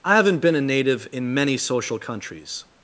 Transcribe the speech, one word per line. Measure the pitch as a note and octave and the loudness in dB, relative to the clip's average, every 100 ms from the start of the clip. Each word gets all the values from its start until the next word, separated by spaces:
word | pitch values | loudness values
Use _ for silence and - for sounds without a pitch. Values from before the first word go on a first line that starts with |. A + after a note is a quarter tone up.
I | F3+ | 4
haven't | G#3+ G3+ E3+ | 4 4 4
been | E3 | 2
a | D#3 | 2
native | C#3 C3+ C3+ B2 G#2+ | 0 2 2 0 -4
in | C3 B2 | -6 -2
many | C3+ C#3+ B2+ | 0 0 -2
social | - B2 - A2+ | -2 -2 -2 -8
countries. | - A#2 - D#2+ D2+ - - _ | -6 -10 -10 -16 -14 -16 -16 _